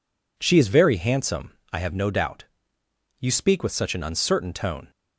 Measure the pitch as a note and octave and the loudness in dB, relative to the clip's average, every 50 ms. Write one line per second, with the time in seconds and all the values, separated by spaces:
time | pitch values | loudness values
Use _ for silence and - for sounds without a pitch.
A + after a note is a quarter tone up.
0 | _ _ _ _ _ _ _ _ - - F3 E3+ B2 G2 G2 D3 F#3 E3+ A2+ E2 | _ _ _ _ _ _ _ _ 0 4 4 4 4 6 6 6 6 6 2 0
1 | D#2+ A#2 B2+ C#3 - - - D2 B1+ - _ _ _ _ - E2 F2+ F2+ F#2 F#2+ | 0 -2 -2 0 -2 -4 -6 -6 -8 -14 _ _ _ _ -8 -4 -4 -4 -2 -2
2 | G2 G#2 F#2+ G2 E2+ C2+ - - - _ _ _ _ _ _ _ _ _ _ _ | -2 0 0 0 -2 -2 -6 -12 -20 _ _ _ _ _ _ _ _ _ _ _
3 | _ _ _ _ B2 B2+ A#2+ - - F#3+ G3 F3 - G2+ - - G#2 - - F2+ | _ _ _ _ -4 -2 -2 0 2 2 2 2 0 -4 -2 -4 -4 -4 -4 -6
4 | D2+ D#2 D#2+ - - - F#2+ E2+ - F2+ E2 - - F#2 D#2 C2+ - - _ _ | -6 -6 -4 -4 -2 0 0 -2 -2 -6 -6 -4 -4 -4 -6 -6 -12 -18 _ _
5 | _ _ _ | _ _ _